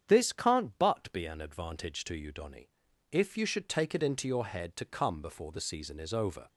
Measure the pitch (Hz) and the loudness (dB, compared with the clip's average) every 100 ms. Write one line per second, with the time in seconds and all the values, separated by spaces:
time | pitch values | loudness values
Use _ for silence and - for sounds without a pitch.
0 | - 220 247 - 240 247 160 - 196 - | 8 8 8 2 4 4 2 4 4 4
1 | - 92 80 78 76 82 82 82 85 76 | -4 -6 -6 -6 -8 -6 -8 -6 -6 -6
2 | - 82 76 71 73 64 65 _ _ _ | -6 -6 -6 -10 -12 -14 -20 _ _ _
3 | _ 156 202 220 214 208 - 156 156 160 | _ 0 0 0 -2 -2 -2 0 0 2
4 | 147 135 131 123 104 92 87 - 123 - | 0 0 -2 -2 -2 -6 -8 -8 -10 0
5 | 135 80 78 - 80 78 - 78 76 76 | 0 0 -8 -10 -10 -6 -6 -6 -8 -10
6 | 80 113 104 80 - | -4 0 0 -4 -16